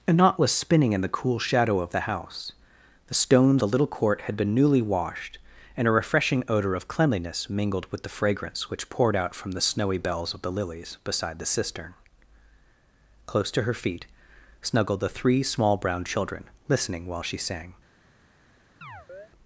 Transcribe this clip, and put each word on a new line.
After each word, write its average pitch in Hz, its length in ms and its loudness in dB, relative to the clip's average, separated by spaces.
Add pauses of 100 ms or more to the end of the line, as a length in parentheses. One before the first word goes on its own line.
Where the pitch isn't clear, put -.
Anat 180 320 6
was 139 120 4
spinning 147 420 4
in 95 80 2
the 92 80 -2
cool 120 300 -2
shadow 110 400 2
of 87 120 -4
the 95 100 -2
house; - 520 -8 (540)
the - 60 -10
stones 131 500 6
the 110 80 4
little 127 200 2
court 104 360 0
had 104 120 -4
been 104 180 0
newly 139 280 6
washed, 92 580 -4 (380)
and 120 100 2
a 113 40 6
refreshing 127 580 2
odor 101 260 0
of - 140 -6
cleanliness 95 600 0
mingled 101 400 -2
with - 140 -8
the - 60 -10
fragrance - 600 -2
which - 200 -8
poured 113 260 2
out 90 180 0
from - 200 -10
the 92 80 -4
snowy 98 360 0
bells 85 360 -4
of 92 80 -12
the 90 100 -4
lilies 87 540 -6
beside 82 340 -4
the 82 60 -10
cistern. 82 500 -4 (1300)
Close - 240 0
to 127 120 -2
her 113 120 -2
feet - 320 -6 (540)
snuggled 104 380 0
the 98 100 -2
three 127 320 0
small 104 360 2
brown 90 260 -4
children, 92 460 -6 (180)
listening 90 400 -2
while 87 160 -8
she - 140 -8
sang. 90 380 -8 (1700)